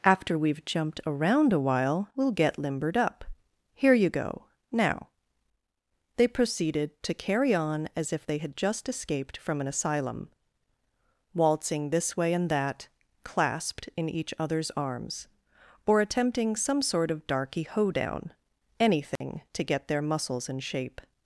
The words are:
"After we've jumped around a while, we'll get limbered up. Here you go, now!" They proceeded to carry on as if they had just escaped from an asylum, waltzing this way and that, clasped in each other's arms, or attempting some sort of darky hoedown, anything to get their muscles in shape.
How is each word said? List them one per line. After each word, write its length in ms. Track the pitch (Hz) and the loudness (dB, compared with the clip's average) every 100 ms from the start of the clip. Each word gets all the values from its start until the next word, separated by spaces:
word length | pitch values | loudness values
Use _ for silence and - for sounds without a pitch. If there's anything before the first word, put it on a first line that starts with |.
"After 340 | 196 190 - 160 | 6 4 2 0
we've 280 | 156 151 | 2 0
jumped 340 | - 170 156 - | -4 -2 -2 -4
around 480 | 160 143 160 277 302 | -6 0 2 4 4
a 60 | 170 | 4
while, 500 | 135 127 131 165 208 | 4 2 2 0 -4
we'll 160 | 262 269 | -2 -2
get 260 | 190 151 - | 4 2 2
limbered 400 | 147 135 151 202 | -6 -2 -2 0
up. 280 | 226 - - - _ _ _ | 0 -4 -14 -14 _ _ _
Here 200 | - 269 | 2 6
you 160 | 247 180 | 6 6
go, 380 | 151 - - - _ _ | 0 -6 -8 -14 _ _
now!" 380 | 233 185 - - _ _ _ _ _ _ _ _ _ _ | 0 2 0 -8 _ _ _ _ _ _ _ _ _ _
They 120 | - 240 | 2 2
proceeded 760 | - 240 - 160 147 151 _ | 4 0 2 0 0 -4 _
to 100 | - | -6
carry 400 | 170 - 208 277 | -4 -2 0 4
on 340 | 180 156 151 156 | 2 2 -2 -4
as 160 | - 156 | -4 -4
if 140 | 156 | -4
they 140 | - 147 | -4 -4
had 180 | 151 - | -4 -2
just 320 | 196 220 - | -2 -2 -6
escaped 480 | 240 - 143 135 - | -8 -4 -4 -4 -8
from 240 | - 147 | -4 -2
an 60 | 135 | -2
asylum, 600 | - 156 147 127 117 - _ _ _ _ _ _ _ _ _ _ | -2 -2 -2 -2 -8 -12 _ _ _ _ _ _ _ _ _ _
waltzing 560 | 170 160 156 - 151 147 | 2 2 2 -2 -4 0
this 260 | 165 - - | 0 0 0
way 160 | 170 | 2
and 160 | 175 175 | 2 2
that, 380 | 147 139 - - _ _ _ | 0 0 -6 -16 _ _ _
clasped 680 | - - 147 139 - - - | -6 0 0 0 -8 -8 -10
in 140 | - 160 | -6 -4
each 240 | 160 160 - | -4 -6 -6
other's 320 | 156 160 156 | -2 -2 -2
arms, 560 | - 143 120 113 - - _ _ _ - - | -4 -4 -6 -8 -12 -14 _ _ _ -20 -6
or 160 | - 214 | 4 4
attempting 540 | 208 - 247 240 220 | 4 2 0 0 -2
some 260 | 220 - 285 | 0 0 0
sort 300 | 269 170 165 | 0 0 0
of 160 | 156 - | -2 -2
darky 360 | 135 135 - | -2 -2 -6
hoedown, 680 | 156 - 208 - - - 170 _ _ _ _ _ | -4 0 0 0 -2 -6 -10 _ _ _ _ _
anything 640 | 226 156 - - 135 156 _ | 4 4 0 -8 -8 -10 _
to 100 | - | -6
get 240 | 151 139 - | -2 -2 0
their 140 | 147 | -2
muscles 480 | 151 156 - 123 - | 0 -2 -2 -6 -4
in 100 | 131 | -8
shape. 380 | - 143 123 - - _ | -6 -6 -6 -12 -20 _